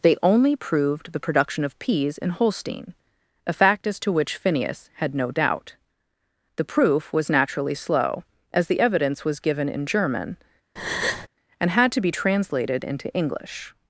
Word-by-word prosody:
They 165 - +6
only 240 +11 +6
proved 150 - -2
the - - -3
production 150 -1 +1
of 140 -2 -5
peas 145 - -1
in 180 - -3
Holstein, 210 +2 -2 0.5
a - - -1
fact 195 +2 +5
as 205 -2 -3
to 205 - -1
which 155 -5 0
Phineas 185 -6 -2
had 150 -4 -3
no 130 -3 -2
doubt. - - -1 0.8
The - - -2
proof 150 +2 +2
was 155 -2 0
naturally 140 0 +2
slow, - - -1 0.3
as 175 -1 +2
the - - 0
evidence 155 - +2
was 150 -2 -2
given 145 -1 -1
in 145 0 -5
German, 155 - -1 1.2
and 175 0 +2
had 245 +4 +5
to 260 - +1
be 175 -4 0
translated 165 -10 -1
into 140 -1 -6
English. 165 -6 -5
155 Hz, 160 wpm, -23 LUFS, 140-195 Hz, 1.2 s, They